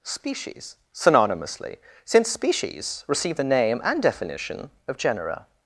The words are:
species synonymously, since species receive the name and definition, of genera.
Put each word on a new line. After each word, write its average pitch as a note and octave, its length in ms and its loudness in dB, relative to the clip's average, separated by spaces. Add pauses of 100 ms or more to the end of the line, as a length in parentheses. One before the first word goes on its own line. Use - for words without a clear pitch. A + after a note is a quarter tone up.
species - 720 -10 (180)
synonymously, G2+ 840 2 (280)
since A3+ 240 4
species - 760 -4
receive D#3 320 -2
the C#3+ 60 -2
name B2 400 2
and C#4+ 180 -2
definition, - 680 -2 (180)
of C3+ 100 -6
genera. F#2+ 500 -4 (180)